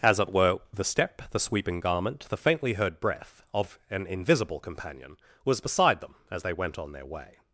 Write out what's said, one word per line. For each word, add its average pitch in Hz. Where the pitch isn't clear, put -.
As 110
it 95
were, 92
the 98
step, -
the 110
sweeping 92
garment, 90
the 107
faintly 147
heard 95
breath, -
of 101
an 95
invisible 92
companion, 73
was 131
beside 165
them, -
as 90
they 90
went 85
on 73
their 67
way. 76